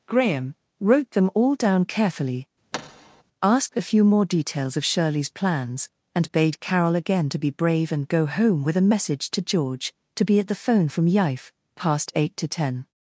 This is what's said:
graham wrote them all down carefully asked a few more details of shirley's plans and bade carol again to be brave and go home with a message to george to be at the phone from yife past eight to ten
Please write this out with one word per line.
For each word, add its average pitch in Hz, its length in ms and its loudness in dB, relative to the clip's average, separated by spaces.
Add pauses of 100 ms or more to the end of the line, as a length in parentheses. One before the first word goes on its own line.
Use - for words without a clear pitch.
graham 160 480 -2 (240)
wrote 247 320 2
them 190 220 2
all 254 220 2
down 190 300 2
carefully 139 640 -4 (920)
asked 226 360 2
a 185 120 -4
few 214 160 4
more 208 200 4
details 147 520 -2
of 147 80 -2
shirley's 151 460 -2
plans 131 600 -4 (260)
and 170 160 0
bade 160 300 2
carol 170 340 0
again 170 340 0
to 147 100 -6
be 143 120 -2
brave 165 400 0
and 143 180 -4
go 160 160 2
home 156 380 0
with 160 140 0
a 185 100 4
message 202 440 -2
to 202 100 -4
george 131 520 -4 (220)
to 196 100 2
be 208 140 4
at 196 80 -2
the 208 80 -4
phone 196 340 2
from 165 180 0
yife 175 440 0 (260)
past 151 380 -2
eight 151 220 0
to 160 100 -6
ten 131 380 -4 (200)